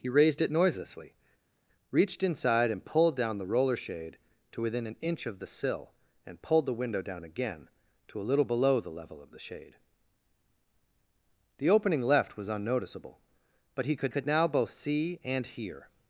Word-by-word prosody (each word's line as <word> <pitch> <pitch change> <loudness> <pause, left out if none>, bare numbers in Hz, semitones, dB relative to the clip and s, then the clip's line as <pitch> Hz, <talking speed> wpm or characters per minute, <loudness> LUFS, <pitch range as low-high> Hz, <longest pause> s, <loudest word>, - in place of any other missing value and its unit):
He 125 - -4
raised 150 +3 +5
it 160 - +3
noiselessly, 170 +5 0 0.8
reached 190 -1 +3
inside 120 -10 +2
and 95 - -8
pulled 160 -1 +4
down 115 -5 -1
the 95 - -6
roller 125 +3 +2
shade 80 -5 -9 0.3
to - - -9
within 115 +1 -2
an 110 0 -9
inch 165 -5 -3
of 100 -5 -6
the - - -10
sill, - - -4 0.3
and - - -15
pulled 160 -2 +3
the 125 - -1
window 115 -5 -3
down 90 -3 -9
again 85 - -6 0.4
to 105 - -8
a 100 - -6
little 140 +2 +3
below 125 +1 +3
the - - -11
level 80 -2 -13
of - - -24
the - - -19
shade. - - -13 1.8
The 150 - +2
opening 200 - +4
left 140 0 +3
was 105 0 -8
unnoticeable 110 +4 -4 0.6
but 130 -1 -2
he 155 -1 0
could 135 0 -3
could 140 +2 -4
now 155 +3 +4
both - - 0
see 155 +4 -2
and 130 -1 -2
hear. - - -10
125 Hz, 180 wpm, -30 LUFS, 110-150 Hz, 1.8 s, raised